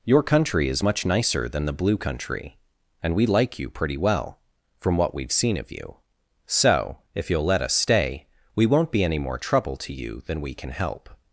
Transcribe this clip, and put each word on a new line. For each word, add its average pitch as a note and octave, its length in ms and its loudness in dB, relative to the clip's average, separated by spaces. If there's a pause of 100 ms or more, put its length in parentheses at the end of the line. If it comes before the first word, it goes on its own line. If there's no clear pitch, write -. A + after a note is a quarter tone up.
Your C#3 200 6
country D3 440 2
is C2 160 -2
much G2+ 240 0
nicer F2 440 0
than D2+ 160 -2
the D2 80 -2
Blue F#2+ 240 0
Country, - 600 -8 (460)
and E2+ 120 0
we A2 100 4
like A2 340 2
you B1+ 100 -6
pretty C#2+ 280 -4
well, F#2+ 420 -2 (400)
from F2+ 160 2
what E2+ 180 2
we've C2+ 180 -6
seen A#2 260 0
of - 140 -8
you; - 260 -14 (500)
so, B1+ 520 2 (160)
if - 140 -4
you'll D#2 160 2
let F2+ 160 2
us B1 120 -2
stay, D2+ 540 0 (280)
we A2+ 100 4
won't D3+ 280 2
be G2+ 100 2
any D#2+ 160 2
more C2 180 -4
trouble D#2+ 400 0
to - 160 -10
you A1+ 340 -8
than D#2 120 -4
we C#2+ 140 -6
can - 180 -10
help." C2+ 380 -6 (240)